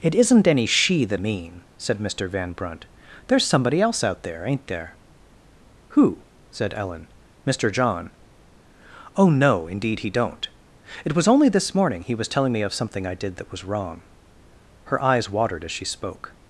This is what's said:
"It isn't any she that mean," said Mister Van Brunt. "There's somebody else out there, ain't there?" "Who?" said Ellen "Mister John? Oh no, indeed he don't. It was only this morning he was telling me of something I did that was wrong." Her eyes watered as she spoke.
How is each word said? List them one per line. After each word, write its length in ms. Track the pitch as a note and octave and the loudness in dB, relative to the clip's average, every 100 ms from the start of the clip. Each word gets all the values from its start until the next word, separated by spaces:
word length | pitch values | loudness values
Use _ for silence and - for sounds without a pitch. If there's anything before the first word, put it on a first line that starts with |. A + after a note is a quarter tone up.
"It 140 | E3 | 2
isn't 320 | F#3 A#3+ A#3+ F3+ | 4 6 6 6
any 180 | C#3 | 4
she 400 | A2+ - - F3 | 2 0 2 2
that 160 | G#2 | 0
mean," 480 | G2 G#2 G2 E2 F2 - | 0 -2 -4 -8 -18 -20
said 240 | - - G#2 | -10 -4 -2
Mister 280 | G#2 - F#2+ | -4 -4 -4
Van 260 | F#2+ F2+ | -4 -6
Brunt. 320 | F2 F2+ D#2+ - - - - - | -6 -10 -10 -18 -20 -20 -20 0
"There's 200 | C4 - | 0 4
somebody 340 | C#3 A#2+ D#3 | 2 2 2
else 220 | A3+ A3+ | 0 0
out 180 | G#2+ F2 | -2 -4
there, 240 | F#2 E2 | -8 -8
ain't 220 | G2 C3+ - | -4 -4 -4
there?" 280 | F2 E2+ - - - - - - _ - - _ D4 | -10 -10 -18 -20 -20 -20 -20 -20 _ -20 -20 _ 4
"Who?" 240 | G#3 E2 - _ - | 4 2 -16 _ -20
said 240 | - G#2 | -6 -6
Ellen 320 | G#2+ G2 E2 D#2+ - - - - | -4 -8 -10 -16 -20 -20 -8 -4
"Mister 240 | B2+ A2+ | 0 0
John? 400 | G2+ B2 F2 F2 - - _ _ - - - - - - - | 2 0 0 -8 -18 -20 _ _ -20 -20 -20 -20 -20 -8 4
Oh 140 | F#3+ | 4
no, 340 | C#3 C#3 G2 | 6 4 2
indeed 360 | D#2+ G2 A2 G#2+ | -2 -4 -4 -4
he 100 | G#2+ | -2
don't. 360 | A#2+ A#2 - - - _ - - - | -2 -2 -4 -14 -14 _ -20 -20 -10
It 120 | E3 | -4
was 120 | D3+ G#3 | 2 4
only 220 | C4+ C#4+ | 6 6
this 240 | F#3+ - | 4 0
morning 300 | G3 F3+ F2+ | 0 0 -2
he 100 | F2+ | -4
was 140 | A2+ G#2+ | -4 -2
telling 260 | C#3 C3+ | 0 0
me 80 | A2+ | 0
of 140 | G2+ | -2
something 320 | - A2+ G2+ F#2 | -4 -6 -4 -6
I 80 | |
did 220 | F#2 G2+ F2+ | -6 -8 -8
that 120 | - | -14
was 140 | F2+ | -12
wrong." 400 | F#2 G#2 F#2 D#2 - - - - - - _ - | -6 -6 -6 -12 -20 -20 -20 -20 -20 -20 _ -20
Her 180 | - C3+ | -4 0
eyes 300 | C3 B2+ G2+ | 2 2 0
watered 320 | G#2 A2+ E2+ | -2 -2 -4
as 80 | E2 | -10
she 140 | - | -10
spoke. 500 | F#2 - F#2+ - - - | -10 -8 -10 -10 -18 -20